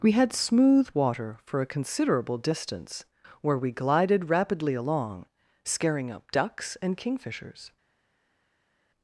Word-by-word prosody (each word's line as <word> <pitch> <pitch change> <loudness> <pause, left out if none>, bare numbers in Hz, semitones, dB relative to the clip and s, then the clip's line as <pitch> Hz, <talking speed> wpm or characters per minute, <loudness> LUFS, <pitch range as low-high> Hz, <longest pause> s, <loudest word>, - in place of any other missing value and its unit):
We 220 0 +6
had 250 +1 +4
smooth 265 +2 +6
water 120 -6 -1
for 140 - -4
a 130 - 0
considerable 130 - -1
distance, 160 +7 -5 0.4
where 145 -2 +1
we 130 -1 -3
glided 165 +9 +2
rapidly 165 -5 +1
along, 120 - -3 0.4
scaring 145 -7 -1
up 105 - -16
ducks - - -2
and 185 0 -2
kingfishers. 255 +5 -8
155 Hz, 120 wpm, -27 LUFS, 130-200 Hz, 0.4 s, We